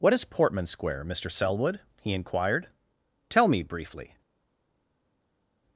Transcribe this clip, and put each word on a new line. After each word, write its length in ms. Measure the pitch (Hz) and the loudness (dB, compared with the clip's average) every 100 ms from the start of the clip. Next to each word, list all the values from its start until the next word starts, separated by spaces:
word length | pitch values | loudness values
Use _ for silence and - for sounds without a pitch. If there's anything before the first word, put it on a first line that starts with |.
"What 120 | - | 4
is 120 | 247 | 4
Portman 400 | - - 147 95 | -2 2 2 2
Square, 380 | 87 - 85 69 | -2 -2 -4 -4
Mister 260 | 78 87 90 | -6 -6 -4
Selwood?" 500 | - 95 101 143 202 _ _ | -2 0 0 -2 -4 _ _
he 100 | 107 | -4
inquired. 580 | 95 90 90 92 135 - _ _ _ _ _ _ | -4 -2 -2 0 -2 -4 _ _ _ _ _ _
"Tell 180 | 226 220 | 4 4
me, 140 | 107 | 2
briefly." 540 | 78 87 80 73 - _ _ _ _ _ _ _ _ _ _ _ _ _ _ _ _ | -2 -10 -10 -14 -16 _ _ _ _ _ _ _ _ _ _ _ _ _ _ _ _